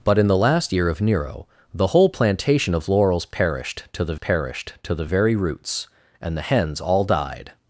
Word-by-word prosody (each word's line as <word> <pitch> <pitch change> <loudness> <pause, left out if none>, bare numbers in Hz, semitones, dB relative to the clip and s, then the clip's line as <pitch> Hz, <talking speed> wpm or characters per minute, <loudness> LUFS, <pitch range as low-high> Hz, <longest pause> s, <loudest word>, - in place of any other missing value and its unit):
But 105 0 +3
in 105 -1 +5
the 95 -2 +4
last 155 - +2
year 90 -2 +2
of 85 +4 -5
Nero, 105 -9 -1 0.3
the 95 - +1
whole 185 - +6
plantation 120 - +1
of 85 +2 -3
laurels 95 -4 +3
perished - - -3
to - - -3
the 85 -1 -5
perished 75 - -4
to - - -3
the 80 -1 -5
very 100 +7 +2
roots, 90 -9 -4 0.3
and 80 -1 -5
the 75 - -5
hens 75 0 0
all 95 +4 +1
died. 70 -6 -3
95 Hz, 195 wpm, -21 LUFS, 80-105 Hz, 0.3 s, whole